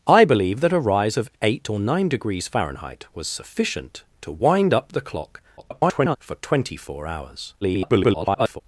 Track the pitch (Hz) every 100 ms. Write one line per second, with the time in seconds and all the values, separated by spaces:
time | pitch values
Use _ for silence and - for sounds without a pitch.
0 | - 202 196 113 92 104 165 180 117 98
1 | 107 113 110 _ 107 110 - 104 104 170
2 | 190 135 110 92 - 120 78 67 67 60
3 | - - 76 - - - 226 - - -
4 | _ _ - 78 131 190 196 117 - 143
5 | - 85 76 - _ - - - 175 -
6 | 139 143 - - - 147 117 78 - 71
7 | 76 80 67 - - _ 98 95 92 107
8 | 101 95 90 98 113 -